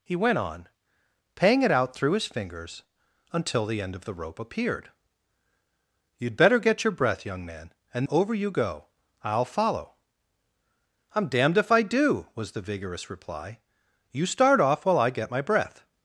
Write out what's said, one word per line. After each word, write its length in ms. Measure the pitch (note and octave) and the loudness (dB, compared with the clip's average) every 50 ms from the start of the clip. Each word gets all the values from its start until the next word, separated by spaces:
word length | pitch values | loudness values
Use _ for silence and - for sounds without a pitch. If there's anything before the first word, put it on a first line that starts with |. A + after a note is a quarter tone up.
| _ | _
he 120 | - F3+ | -6 -4
went 220 | E3+ G#3 B3 A3 | 0 0 0 0
on, 300 | C3 G2+ E2 D#2 F2 F2 _ _ _ _ _ _ _ _ _ _ _ _ _ _ | 0 -2 -4 -8 -12 -16 _ _ _ _ _ _ _ _ _ _ _ _ _ _
paying 260 | - F3 G3 B3 C4+ | 2 4 4 4 4
it 100 | C4 G#3+ | 4 4
out 240 | D3+ B2+ B2+ B2+ - | 4 2 2 0 -2
through 180 | - C#3+ C3+ F3+ | -2 0 0 0
his 120 | A3 - | 0 -4
fingers 580 | - - A#2+ G2+ F2 F2 E2 E2 - - - _ _ _ _ _ _ _ _ _ _ | -6 -6 -8 -8 -8 -10 -12 -12 -14 -16 -18 _ _ _ _ _ _ _ _ _ _
until 340 | - E3+ E3 - - B2 G#2+ | -6 -4 -4 -2 -2 -2 -2
the 160 | G#2 A2+ G#2 | 0 -4 -4
end 140 | G2 F#2+ F#2 | -4 -6 -8
of 100 | F#2 - | -10 -10
the 80 | - G2 | -10 -8
rope 260 | E2+ E2 D#2+ - - | -8 -8 -10 -8 -12
appeared. 500 | A#2 - - A3 A#3+ G3+ A2+ - - - _ _ _ _ _ _ _ _ _ _ _ _ _ _ _ _ _ _ _ _ _ _ _ _ _ | -14 -8 -6 -6 -4 -4 -4 -6 -10 -18 _ _ _ _ _ _ _ _ _ _ _ _ _ _ _ _ _ _ _ _ _ _ _ _ _
"You'd 180 | _ B2 A#2+ A2 | _ -6 -6 4
better 240 | - D#3+ G3+ B3 A#3 | 6 6 6 6 4
get 240 | - - - - - | 2 0 0 2 -2
your 80 | A3+ | -4
breath, 340 | F#3 - C3+ A#2 G2 - - | 0 2 0 0 0 -2 -6
young 200 | G#2 F#2+ F#2 F2 | -10 -10 -8 -10
man, 280 | E2+ E2 D#2+ D#2+ E2+ _ _ _ _ - | -12 -12 -14 -16 -18 _ _ _ _ -4
and 140 | B2 C#3 | -4 -2
over 260 | - C#3 D#3+ G3+ G3+ A#3 | 2 2 2 2 2 -2
you 160 | G3+ G3+ G3+ | -4 -4 -2
go. 380 | F3+ D3 A#2 F#2+ D2+ D2+ - _ _ _ _ _ _ _ | -2 -2 -2 -2 -4 -10 -14 _ _ _ _ _ _ _
I'll 240 | - G#2+ G#2+ A2+ B2+ | -6 -2 0 0 -2
follow." 500 | - - - G#3+ A3+ D#3 F2+ D#2 - _ _ _ _ _ _ _ _ _ _ _ _ _ _ _ _ _ _ _ _ _ _ _ _ - | -2 -2 -2 0 0 -2 -4 -8 -12 _ _ _ _ _ _ _ _ _ _ _ _ _ _ _ _ _ _ _ _ _ _ _ _ -4
"I'm 140 | G#3+ G3+ | -2 -2
damned 300 | C3+ C#3 B2 B2+ D3+ E3+ | 0 2 2 2 4 4
if 120 | G#3+ G3+ - | 2 2 4
I 120 | A#3 A3+ | 2 2
do!" 480 | A3+ F#3 A#3 C4 D4+ C#4+ E3+ G2 E2 _ _ | 4 2 0 2 2 2 0 -2 -4 _ _
was 180 | A#2 A2 F#2 | -10 -10 -8
the 100 | - A2+ | -8 -10
vigorous 480 | F#2 G2 G#2 F#2+ G2 F#2 F2+ E2+ - - | -8 -6 -8 -6 -6 -8 -8 -10 -10 -12
reply. 500 | G2 E2+ - - E2+ D2+ D#2 F#2+ A2+ _ _ _ _ _ _ _ _ _ _ _ | -14 -14 -12 -12 -10 -10 -10 -12 -16 _ _ _ _ _ _ _ _ _ _ _
"You 140 | - C3 E3+ | -4 -4 -4
start 340 | - - - B3+ C4+ C#4 A3+ | -4 2 4 4 6 6 4
off 260 | D#3 C3+ C#3 - - | 4 2 2 2 2
while 120 | F#3+ F3+ | 2 4
I 120 | C#3+ A#2 B2+ | 4 2 2
get 240 | B2+ A#2 A2+ - | 0 -2 -6 -4
my 100 | B2 C3 | -4 -6
breath." 420 | C#3+ - G#3+ G3 - - _ - _ _ _ _ | -2 0 0 0 0 -2 _ -20 _ _ _ _